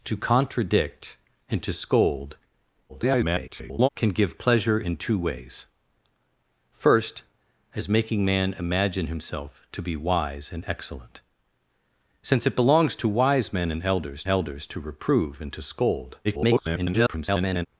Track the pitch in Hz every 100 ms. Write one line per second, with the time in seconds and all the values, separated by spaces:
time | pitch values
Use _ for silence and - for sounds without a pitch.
0 | - 107 - 123 135 - 92 104 73 -
1 | - - _ _ _ 95 - 87 - 123
2 | 90 69 71 - _ _ _ _ _ 67
3 | 127 131 - 90 - - - 69 131 -
4 | 110 92 95 - - 117 113 110 87 80
5 | - 104 85 64 62 - - _ _ _
6 | _ _ _ _ _ _ _ _ 156 113
7 | 110 - _ _ _ _ _ 107 90 110
8 | 107 107 98 95 95 95 87 90 101 92
9 | 78 80 - 76 71 - _ - 85 80
10 | 80 90 73 71 71 85 90 98 - 69
11 | 58 - _ _ _ _ _ _ _ _
12 | _ _ - 127 131 - 123 156 160 -
13 | 113 104 131 139 107 92 87 80 92 95
14 | 73 71 92 95 73 71 - - 76 73
15 | - 135 78 69 71 76 73 - 123 76
16 | 64 - 107 - 117 117 85 82 90 95
17 | 117 80 78 98 95 92 85